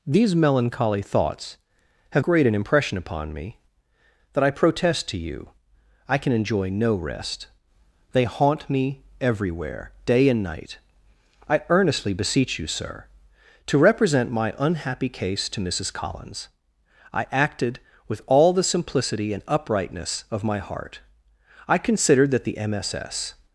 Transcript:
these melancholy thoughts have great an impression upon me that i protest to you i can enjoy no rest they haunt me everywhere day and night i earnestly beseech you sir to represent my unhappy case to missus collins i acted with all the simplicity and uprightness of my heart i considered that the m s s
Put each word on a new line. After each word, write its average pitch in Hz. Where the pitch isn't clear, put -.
these 180
melancholy 120
thoughts -
have 139
great 160
an 110
impression 104
upon 78
me 78
that 135
i 139
protest 165
to -
you 82
i 131
can 143
enjoy 104
no 107
rest 73
they 127
haunt 143
me 135
everywhere 85
day 127
and 113
night 80
i 151
earnestly 170
beseech 104
you 110
sir -
to 147
represent 147
my 110
unhappy 139
case 98
to -
missus 90
collins -
i 107
acted 131
with 107
all 156
the 185
simplicity 117
and 95
uprightness 98
of 107
my 104
heart -
i 175
considered 143
that 123
the -
m 107
s 98
s -